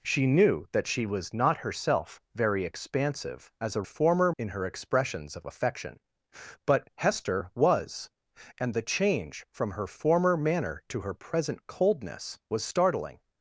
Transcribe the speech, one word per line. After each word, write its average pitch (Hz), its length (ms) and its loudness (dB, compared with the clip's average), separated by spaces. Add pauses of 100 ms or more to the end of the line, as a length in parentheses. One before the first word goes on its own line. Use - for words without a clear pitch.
She 139 220 2
knew 131 460 4
that 107 160 0
she 117 180 -2
was 98 280 -4
not 131 240 2
herself - 600 -2 (140)
very 104 320 0
expansive, 131 840 -6 (100)
as 110 140 -6
a 107 60 0
former, 175 540 2
in 113 120 -6
her 95 180 -4
expressions 92 720 -2
of 85 100 -12
affection. - 540 -6 (680)
But 139 220 2 (100)
Hester 95 560 0
was, 123 560 2 (480)
and 123 160 -2
the 113 80 0
change 120 680 -2
from 107 200 -2
her 101 140 -4
former 175 500 4
manner 151 520 -2
to 107 140 -4
her 95 120 -6
present - 520 -4
coldness 143 720 -2 (120)
was 110 140 -2
startling. 113 560 0 (200)